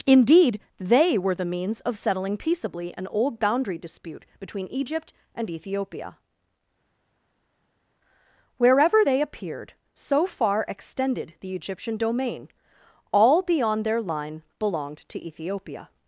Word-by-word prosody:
Indeed, 265 Hz, -, +8 dB, 0.2 s
they 245 Hz, -, +4 dB
were 190 Hz, -1 st, 0 dB
the 185 Hz, -, -4 dB
means 180 Hz, +5 st, -3 dB
of 245 Hz, -2 st, -3 dB
settling 195 Hz, 0 st, 0 dB
peaceably 190 Hz, -, -3 dB
an 185 Hz, -, -7 dB
old 230 Hz, +4 st, -1 dB
boundary 215 Hz, -3 st, 0 dB
dispute 165 Hz, -1 st, -10 dB
between 195 Hz, 0 st, -8 dB
Egypt 290 Hz, +7 st, -5 dB, 0.2 s
and 230 Hz, -2 st, -5 dB
Ethiopia. 195 Hz, +4 st, -7 dB, 2.4 s
Wherever 285 Hz, -, +6 dB
they 275 Hz, -7 st, +3 dB
appeared, 300 Hz, -, -6 dB, 0.2 s
so 295 Hz, +5 st, +3 dB
far 220 Hz, -, 0 dB
extended 260 Hz, -5 st, -3 dB
the 185 Hz, -1 st, -7 dB
Egyptian 200 Hz, +4 st, -6 dB
domain; 235 Hz, +3 st, -2 dB, 0.7 s
all 255 Hz, -, +6 dB
beyond 235 Hz, -12 st, +1 dB
their 225 Hz, +1 st, 0 dB
line 155 Hz, -4 st, -6 dB, 0.2 s
belonged 155 Hz, -8 st, -3 dB
to -, -, -7 dB
Ethiopia. 170 Hz, +4 st, -9 dB
215 Hz, 120 wpm, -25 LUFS, 185-265 Hz, 2.4 s, Indeed